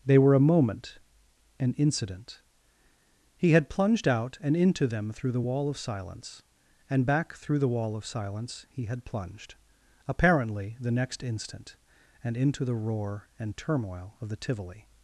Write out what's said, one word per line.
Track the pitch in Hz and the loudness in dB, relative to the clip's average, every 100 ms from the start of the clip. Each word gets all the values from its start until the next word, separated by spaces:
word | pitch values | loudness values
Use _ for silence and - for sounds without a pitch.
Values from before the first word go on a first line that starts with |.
They | 131 135 | 6 6
were | 135 | 8
a | 139 | 8
moment, | 147 170 120 98 - - _ _ _ _ _ _ | 6 6 4 0 -14 -20 _ _ _ _ _ _
an | 127 | -2
incident. | 120 151 - 104 92 117 - _ _ _ _ _ _ _ _ _ | 2 0 0 -8 -10 -16 -20 _ _ _ _ _ _ _ _ _
He | _ 180 | _ 4
had | 160 143 | 4 4
plunged | - 202 226 147 | -2 2 2 2
out | 117 120 - | 0 -2 -6
and | 143 | -2
into | 165 185 - 131 | 2 2 2 -2
them | 110 107 | -2 -6
through | 110 131 | -6 -4
the | 123 | -2
wall | 120 135 143 | -2 -2 -4
of | 135 | -6
silence, | - 98 92 101 - - _ _ _ _ _ | -6 -8 -8 -14 -16 -20 _ _ _ _ _
and | 135 | 0
back | 127 147 170 | 2 0 -2
through | - - 147 | -12 -2 0
the | 135 | 2
wall | 120 110 | 0 -2
of | 107 | -6
silence | - 120 101 101 120 - - | -8 -8 -6 -8 -10 -12 -14
he | - | -10
had | 107 127 | -8 -8
plunged, | - 113 90 107 - - _ _ _ _ - | -8 -8 -8 -14 -20 -20 _ _ _ _ -8
apparently | - 175 160 113 104 98 117 | 2 4 4 0 -6 -8 -6
the | 120 | -2
next | 120 127 - | 0 -2 -6
instant, | 127 110 - - - - _ _ _ _ | -6 -6 -8 -16 -18 -20 _ _ _ _
and | 120 | -6
into | 120 139 139 | 0 0 0
the | 123 | -2
roar | 117 110 110 101 101 _ _ | -2 -2 -4 -4 -8 _ _
and | 110 | -8
turmoil | - - 151 101 90 92 _ | -6 -4 -2 -4 -10 -14 _
of | 107 | -10
the | |
Tivoli. | 107 - 110 90 107 _ _ | -8 -6 -6 -8 -14 _ _